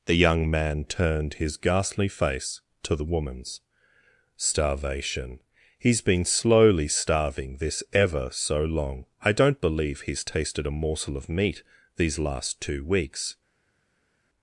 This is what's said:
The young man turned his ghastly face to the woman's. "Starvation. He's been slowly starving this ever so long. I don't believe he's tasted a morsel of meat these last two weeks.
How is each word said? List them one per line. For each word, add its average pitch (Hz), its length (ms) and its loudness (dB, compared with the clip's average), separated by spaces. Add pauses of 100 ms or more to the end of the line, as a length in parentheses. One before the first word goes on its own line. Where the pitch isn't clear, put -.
The 90 100 4
young 82 340 6
man 78 360 0
turned 78 500 0
his 78 220 -4
ghastly 95 500 0
face - 540 -4 (220)
to - 120 0
the 76 100 -4
woman's. 73 560 -4 (720)
"Starvation. 69 1040 -4 (380)
He's 120 240 2
been 90 240 2
slowly 110 640 6
starving 71 720 -2
this 76 260 -4 (100)
ever 80 380 2
so - 320 -2
long. 71 420 -4 (160)
I 107 100 2
don't 135 300 2
believe 78 400 -2
he's 71 220 -6
tasted - 440 -4
a 71 40 -4
morsel 76 460 -4
of 67 120 -10
meat 87 340 -2 (340)
these 80 220 0
last 71 420 -4
two 71 220 -6
weeks. 80 520 -2 (1080)